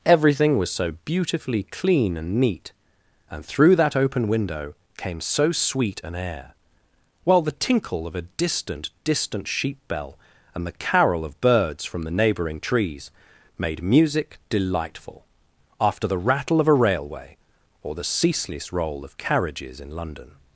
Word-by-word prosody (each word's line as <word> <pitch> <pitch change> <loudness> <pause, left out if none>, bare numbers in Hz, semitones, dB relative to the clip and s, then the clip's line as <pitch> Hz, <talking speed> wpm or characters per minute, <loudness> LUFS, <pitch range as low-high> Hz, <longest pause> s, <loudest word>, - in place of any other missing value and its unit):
Everything 150 -3 +6
was 90 - -1
so 85 -3 -2
beautifully 160 - -1
clean 135 - +1
and 85 +7 -4
neat, 120 -10 0 0.6
and 75 0 -11
through 150 - +7
that 155 -5 +3
open 135 -3 +1
window 90 -10 -2 0.2
came 85 -4 -7
so 145 - +2
sweet 130 - 0
an 85 +2 -10
air; 85 -8 -8 0.7
while 180 0 +5
the 155 - -2
tinkle 215 - -1
of 85 - -11
a 90 - -5
distant 90 - -3
distant 145 -10 -1
sheep 135 0 -2
bell, 70 -4 -7 0.4
and 85 -1 -5
the 85 - -7
carol 85 -2 +2
of 75 -3 -11
birds 100 - +3
from 85 - -6
the 80 0 -7
neighbouring 85 -6 +1
trees, 90 - -2 0.5
made 80 0 -4
music 150 - +3
delightful, 95 -6 -4 0.5
after - - +1
the 95 - -1
rattle 130 - +1
of 155 - +2
a 155 - +8
railway, 95 - 0 0.5
or - - -6
the - - -9
ceaseless - - -1
roll 80 -5 -4
of - - -20
carriages 65 -2 -2
in 70 +2 -13
London. 80 -4 -10
95 Hz, 150 wpm, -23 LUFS, -, 0.7 s, a